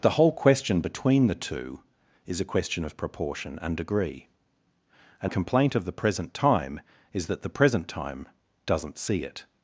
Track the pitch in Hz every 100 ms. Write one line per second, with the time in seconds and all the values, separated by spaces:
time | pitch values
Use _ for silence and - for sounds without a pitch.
0 | 113 - 160 160 139 135 - 90 87 -
1 | 131 135 120 85 - 67 64 65 _ _
2 | _ _ - 87 92 98 - - 78 -
3 | 80 - 78 69 - 69 82 80 - 104
4 | 85 67 _ _ _ _ _ _ _ _
5 | - _ 98 104 87 127 139 117 90 -
6 | 107 92 85 - 143 104 69 73 _ _
7 | _ 101 85 95 - - 139 110 82 -
8 | 71 67 - _ _ _ - 82 76 -
9 | - 95 69 - - _